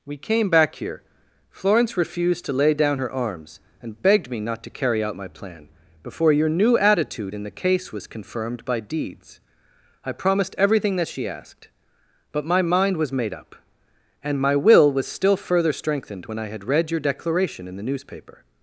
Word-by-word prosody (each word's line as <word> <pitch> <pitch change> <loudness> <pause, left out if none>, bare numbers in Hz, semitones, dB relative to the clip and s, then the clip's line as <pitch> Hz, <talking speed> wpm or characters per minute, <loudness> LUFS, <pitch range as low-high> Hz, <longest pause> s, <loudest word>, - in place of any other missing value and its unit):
"We 145 0 -9
came 220 +8 0
back 160 -3 +5
here. - - -8 0.5
Florence 225 +4 +2
refused 175 0 -1
to 140 - -3
lay 145 +4 +4
down 145 -2 +1
her 130 -2 -4
arms 110 -12 -6 0.2
and 115 -2 -11
begged 195 -9 +4
me 120 - -4
not 115 +1 -5
to - - -12
carry 120 -5 -1
out 105 -3 -4
my 95 -1 -8
plan 85 -6 -14 0.3
before 160 - +1
your 155 +1 +3
new 210 +9 +4
attitude 155 - +1
in 105 0 -7
the 105 - -8
case 185 - -1
was 105 -3 -8
confirmed 115 +2 -7
by 125 -3 -2
deeds. 110 - -8 0.6
I - - -4
promised 195 0 0
everything 205 0 +3
that 170 -2 -1
she - - -5
asked. - - -13 0.6
But 150 -1 -2
my 180 +4 +2
mind 185 +1 +2
was 155 -4 -1
made 120 -6 -2
up. - - -13 0.7
And 145 -1 -2
my 140 +1 +2
will 145 -3 +8
was 135 -1 -1
still 195 +1 +2
further 175 -3 +1
strengthened 135 - -5
when 110 +3 -7
I 110 - -5
had 105 -1 -9
read 155 +7 +1
your 165 - 0
declaration 160 - -2
in 90 - -10
the 100 - -9
newspaper. 135 +3 -8
145 Hz, 190 wpm, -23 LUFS, 115-180 Hz, 0.7 s, will